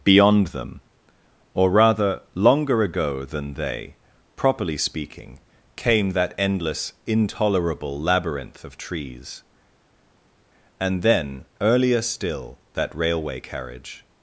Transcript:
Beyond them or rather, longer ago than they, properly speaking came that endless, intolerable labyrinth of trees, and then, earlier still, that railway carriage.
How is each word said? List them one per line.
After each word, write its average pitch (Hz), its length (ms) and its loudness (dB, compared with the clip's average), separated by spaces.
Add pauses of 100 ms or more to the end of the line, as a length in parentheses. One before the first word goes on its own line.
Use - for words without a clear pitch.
Beyond 101 440 6
them 64 340 -10 (720)
or 92 160 4
rather, 104 520 4 (120)
longer 127 480 4
ago 80 440 -2
than 71 300 -8
they, 62 380 -6 (420)
properly 107 420 0
speaking - 640 -8 (360)
came 107 360 0
that 90 260 0
endless, 92 560 -2 (120)
intolerable 92 960 0
labyrinth 78 640 -2
of 71 140 -16
trees, 67 680 -10 (1400)
and 95 220 0
then, 78 440 0 (160)
earlier 120 400 2
still, 71 580 -6 (160)
that 78 200 -4
railway 80 460 -2
carriage. 64 680 -12 (180)